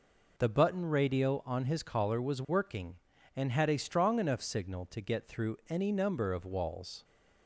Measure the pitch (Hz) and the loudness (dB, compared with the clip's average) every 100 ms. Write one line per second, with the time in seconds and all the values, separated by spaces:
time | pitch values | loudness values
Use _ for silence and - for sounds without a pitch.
0 | _ _ _ _ 120 110 165 180 170 147 | _ _ _ _ 0 4 4 4 0 2
1 | 139 131 135 139 - 127 127 127 - 117 | 4 4 2 0 -2 -2 0 -2 -2 0
2 | 104 117 127 131 131 180 196 101 87 87 | 2 0 -2 -4 0 -2 -2 -8 -8 -12
3 | _ _ - - 135 127 151 147 - 175 | _ _ -12 -4 0 2 2 2 0 2
4 | 190 233 170 123 - 113 92 92 87 - | 2 2 0 -2 -2 -4 -4 -6 -6 -8
5 | 101 110 - - 110 110 - 165 202 202 | -4 -4 -4 -4 -2 -4 -4 -2 0 0
6 | 202 160 98 90 92 92 82 85 87 - | 0 0 0 -2 -2 -2 -2 -4 -12 -14
7 | _ _ _ _ | _ _ _ _